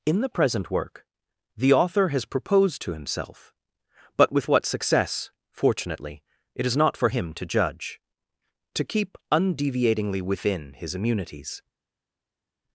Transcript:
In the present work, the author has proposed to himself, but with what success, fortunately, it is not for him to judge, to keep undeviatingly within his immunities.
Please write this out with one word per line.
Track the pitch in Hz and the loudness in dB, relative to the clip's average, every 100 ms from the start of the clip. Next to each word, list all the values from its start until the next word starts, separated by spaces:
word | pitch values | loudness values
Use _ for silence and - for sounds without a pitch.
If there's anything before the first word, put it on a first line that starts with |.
In | - 185 | 0 0
the | 247 | 0
present | - 139 107 92 | 2 2 2 -2
work, | 90 - - _ _ _ _ _ - | -2 -4 -14 _ _ _ _ _ 0
the | 135 | 4
author | 135 175 208 185 | 6 4 2 2
has | 135 | 0
proposed | - 135 - 196 196 - | -2 -6 2 2 2 0
to | - | -8
himself, | 78 - - 71 - - _ _ _ _ _ _ - | -6 -6 -8 -8 -12 -20 _ _ _ _ _ _ 2
but | 143 | 4
with | 139 139 | 2 2
what | 135 | 0
success, | - 127 - 139 90 - - _ _ | 2 -6 0 0 0 -6 -12 _ _
fortunately, | - 135 113 90 80 76 78 _ _ _ | 0 2 2 -4 -8 -8 -12 _ _ _
it | - 123 | -6 -2
is | 123 | 2
not | 156 - | 0 2
for | 110 | 0
him | 120 85 | 0 -4
to | - 87 | -6 -2
judge, | 113 85 78 - - _ _ _ _ _ _ _ | 0 0 -2 -14 -14 _ _ _ _ _ _ _
to | - | -6
keep | 143 214 202 - _ | -2 -2 -4 -10 _
undeviatingly | 156 190 135 143 127 117 107 104 95 | 2 2 0 -2 2 2 2 0 -2
within | 92 98 104 90 71 | -2 0 0 -2 -6
his | 71 82 92 | -10 -8 -4
immunities. | 113 110 85 73 73 - _ _ _ _ _ _ _ _ _ _ _ | -2 -2 -4 -12 -14 -16 _ _ _ _ _ _ _ _ _ _ _